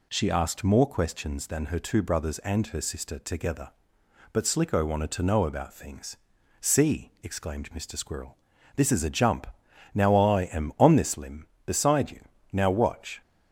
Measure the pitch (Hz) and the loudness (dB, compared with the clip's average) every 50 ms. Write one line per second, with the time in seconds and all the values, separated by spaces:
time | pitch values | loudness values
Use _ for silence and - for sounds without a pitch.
0 | _ _ - - 110 92 87 87 82 80 - - - 95 101 120 139 135 - - | _ _ -4 -2 -2 0 2 0 0 0 -4 -2 2 4 4 4 4 2 2 -2
1 | 85 80 - - - 73 71 69 - - 82 78 78 76 85 82 - - - 110 | -2 -2 -4 -8 -8 -6 -6 -6 -8 -8 -6 -6 -4 -4 -4 -6 -4 0 0 0
2 | 90 85 87 80 78 80 76 - - 101 101 107 110 - - 78 - - - - | 2 2 0 0 0 -2 -6 -6 -4 -2 0 0 -2 -2 -4 -6 -6 -6 -8 -8
3 | - - - 71 _ - 90 78 - 87 80 71 69 - _ _ _ _ _ _ | -10 -10 -10 -12 _ -8 -6 -4 -4 -4 -4 -4 -10 -16 _ _ _ _ _ _
4 | _ _ _ _ - _ - 107 - - - 160 165 - - 87 78 78 78 76 | _ _ _ _ -20 _ -4 -2 -2 0 0 0 0 2 2 0 0 0 -2 -2
5 | 78 76 - - - 95 104 110 90 76 69 69 67 - - - 76 69 69 - | -4 -4 -4 -2 0 2 2 2 2 0 -2 -6 -10 -10 -14 -18 -16 -16 -16 -14
6 | - - - _ _ _ _ _ _ _ _ _ - - - 143 151 160 107 67 | -14 -16 -16 _ _ _ _ _ _ _ _ _ -2 2 4 4 4 4 2 -2
7 | - - _ _ - - - - - 82 73 71 71 - - 76 - - - - | -4 -14 _ _ -14 -12 -12 -10 -8 -8 -8 -8 -10 -10 -10 -12 -12 -10 -10 -12
8 | - - 80 69 64 64 - _ _ _ _ _ _ _ _ - 147 - 127 90 | -10 -8 -10 -10 -10 -14 -18 _ _ _ _ _ _ _ _ 0 2 2 2 0
9 | 80 80 69 - 123 113 85 65 - - - _ _ _ _ - - - - 104 | 0 -2 0 2 2 2 2 -2 -6 -14 -16 _ _ _ _ -20 -20 -6 0 2
10 | 101 101 101 101 101 104 104 95 92 - - 82 76 76 - - 120 156 165 117 | 4 6 6 6 6 6 4 2 0 -2 -4 -4 -4 -4 2 6 8 8 8 6
11 | 78 - - 78 69 67 69 76 - _ _ _ _ - 92 - - 143 151 147 | 4 0 -4 -8 -10 -14 -14 -16 -18 _ _ _ _ -6 -4 0 2 2 2 2
12 | 107 - - - - _ _ _ _ _ - 95 98 95 92 107 120 90 - - | 0 -4 -8 -20 -20 _ _ _ _ _ -2 2 2 2 4 4 2 0 0 -6
13 | - - - - _ _ _ _ _ _ | -16 -18 -18 -18 _ _ _ _ _ _